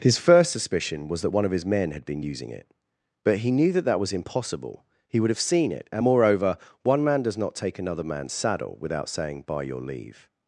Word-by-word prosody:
His 125 -2 +6
first 175 +2 +8
suspicion 80 - -3
was 85 0 -4
that - - 0
one 105 0 +1
of 100 - 0
his 95 -1 -2
men 100 -4 +1
had 75 0 -12
been 75 0 -6
using 75 -1 -8
it. - - -15 0.5
But 105 -3 +4
he 120 +4 -1
knew 155 +8 +4
that 185 -1 0
that - - +3
was 100 -1 -2
impossible. 90 -3 -6 0.2
He 115 - +1
would 115 0 +2
have 115 - -2
seen 170 -4 +2
it, - - -10
and 110 +2 -2
moreover 105 -7 +4 0.2
one 135 +4 +3
man 145 -2 +2
does 110 -3 -3
not 105 - -3
take 95 -1 -5
another 90 -3 -5
man's 75 -4 -7
saddle - - -3
without - - -5
saying 70 -3 -6
by 75 -1 -5
your 65 -2 -7
leave. 65 0 -12
100 Hz, 230 wpm, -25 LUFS, 80-125 Hz, 0.5 s, first